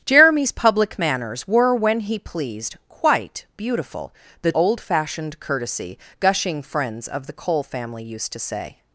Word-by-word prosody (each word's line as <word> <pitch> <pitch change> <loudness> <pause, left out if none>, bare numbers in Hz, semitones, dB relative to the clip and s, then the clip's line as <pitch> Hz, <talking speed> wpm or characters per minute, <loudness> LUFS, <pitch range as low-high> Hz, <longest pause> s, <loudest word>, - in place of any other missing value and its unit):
Jeremy's 295 -1 +9
public 215 -2 +3
manners 125 - -2
were, 245 +4 +5
when 220 -1 +2
he 220 +1 -3
pleased, 125 - -7
quite - - +1
beautiful 235 +3 -5 0.3
"the 165 - +2
old 195 +8 +2
fashioned 155 0 -3
courtesy," 120 -9 -4 0.2
gushing 190 -5 +2
friends 120 -5 -4
of 140 -1 -7
the 150 - -10
Cole 155 -1 -2
family 120 -4 -8
used 115 -1 -7
to - - -7
say. - - -7
160 Hz, 150 wpm, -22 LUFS, -, 0.3 s, Jeremy's